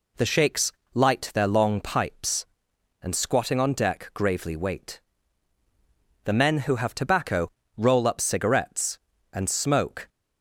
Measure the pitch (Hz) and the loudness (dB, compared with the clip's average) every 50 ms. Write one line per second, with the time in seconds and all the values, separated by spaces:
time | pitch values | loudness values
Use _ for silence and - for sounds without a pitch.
0 | _ _ _ - 127 - - 170 151 139 - - - - _ _ _ _ _ 117 | _ _ _ -2 -2 2 4 2 2 2 2 -2 -4 -4 _ _ _ _ _ 2
1 | 127 135 131 - - - - 110 104 101 101 110 107 107 104 101 - - - 131 | 4 4 2 0 -6 -4 0 0 2 4 4 4 4 4 2 -2 -4 -2 -2 -2
2 | 101 - _ _ - - - - - _ _ _ _ _ _ _ _ _ _ _ | -2 -2 _ _ -6 -4 -4 -6 -8 _ _ _ _ _ _ _ _ _ _ _
3 | - 87 87 - - - - 123 113 - 139 127 131 139 135 - 113 95 82 - | -8 -6 -4 -4 -2 0 0 0 0 0 0 0 0 0 0 0 0 0 -2 -4
4 | - - _ - 101 98 92 90 - 85 80 80 90 98 87 - _ - - - | -12 -18 _ 0 0 0 0 0 -4 -6 -6 -4 -4 -4 -4 -6 _ -16 -18 -18
5 | _ _ _ _ _ _ _ _ _ _ _ _ _ _ _ _ _ _ _ _ | _ _ _ _ _ _ _ _ _ _ _ _ _ _ _ _ _ _ _ _
6 | _ _ _ _ _ - 101 117 135 151 156 151 127 147 131 113 120 117 - - | _ _ _ _ _ -2 2 2 2 2 2 0 0 0 -2 0 -2 -6 -4 -6
7 | - - 190 180 - - 104 87 82 - _ _ _ _ _ - 107 123 131 123 | 0 0 0 0 0 -2 -2 -2 -2 -4 _ _ _ _ _ 0 2 4 4 4
8 | 117 117 - - - - - 92 98 101 127 120 - _ _ - - - - _ | 2 0 -2 -2 -4 -2 -2 0 0 2 2 0 0 _ _ -6 -6 -6 -8 _
9 | _ _ _ _ _ _ - 92 95 - - - - 143 147 131 92 - _ - | _ _ _ _ _ _ -6 -6 -4 -4 -4 -2 0 2 2 2 0 -2 _ -14
10 | - _ _ _ _ _ _ _ | -16 _ _ _ _ _ _ _